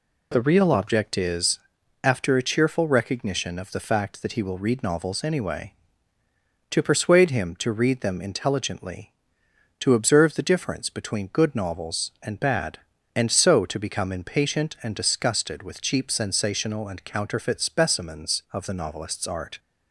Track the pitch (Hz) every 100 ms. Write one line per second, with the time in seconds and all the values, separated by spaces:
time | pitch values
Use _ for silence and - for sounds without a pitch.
0 | _ _ _ 123 127 180 185 117 95 110
1 | 104 - 90 87 87 - _ _ _ _
2 | 135 127 - 131 - - 156 - 165 127
3 | - 123 104 90 - 87 92 95 - 107
4 | 101 - 104 - 95 92 101 127 87 85
5 | 92 95 151 156 92 76 104 _ _ _
6 | _ _ _ _ _ _ _ - 147 147
7 | - 175 180 127 87 85 123 107 123 127
8 | 101 90 98 98 139 139 - 92 95 87
9 | 101 _ _ _ _ _ _ _ - 120
10 | 110 147 160 - 156 180 - 85 - -
11 | - 110 95 - 160 123 90 82 82 -
12 | - _ - 101 139 107 80 - _ _
13 | _ - 117 - 185 143 90 107 101 -
14 | 95 92 90 151 143 156 156 - 117 104
15 | - - 127 - - 76 92 - - 135
16 | 131 - 101 - 107 101 110 107 104 92
17 | - 107 104 117 - 113 - - 160 -
18 | 85 78 - - _ 104 - 92 80 78
19 | 80 - - 85 80 - _ _ _